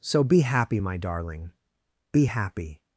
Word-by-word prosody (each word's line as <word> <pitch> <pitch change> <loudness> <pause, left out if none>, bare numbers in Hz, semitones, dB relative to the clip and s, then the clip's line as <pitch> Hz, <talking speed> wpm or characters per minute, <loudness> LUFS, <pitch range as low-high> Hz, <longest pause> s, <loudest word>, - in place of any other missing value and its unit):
So 150 -2 +2
be 175 +7 +6
happy, 120 -5 0
my 95 -2 -4
darling, 85 -1 -8 0.6
be 145 -1 +5
happy." 95 - -5
100 Hz, 140 wpm, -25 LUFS, 85-125 Hz, 0.6 s, be